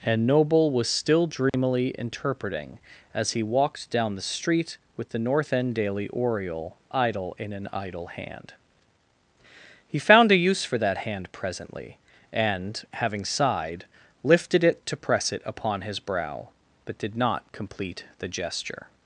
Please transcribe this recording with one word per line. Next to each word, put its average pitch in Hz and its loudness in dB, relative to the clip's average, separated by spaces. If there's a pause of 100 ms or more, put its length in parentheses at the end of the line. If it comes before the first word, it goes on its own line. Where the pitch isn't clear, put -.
And 113 2
Noble 151 4
was 120 0
still 165 2
dreamily 131 0
interpreting 98 -6 (340)
as 110 -2
he 113 -2
walked 120 -2
down 113 0
the 95 -8
street - -2 (200)
with - -8
The 117 -4
North 139 0
End 127 0
Daily 101 -2
Oriole 95 -4 (140)
idle 104 -2
in 104 -8
an 98 -8
idle 90 -8
hand. - -12 (1300)
He 151 -4
found 220 10
a 196 8
use 185 2
for - -2
that 101 2
hand 98 -6
presently, - -10 (360)
and, 104 -2 (120)
having 104 -2
sighed, 90 -2 (400)
lifted 165 4
it - 2
to - -4
press - 0
it - -6
upon 101 -4
his 98 -8
brow, 82 -6 (360)
but - -10
did 107 -6
not 117 0
complete - -8 (140)
the 90 -6
gesture. - -8 (140)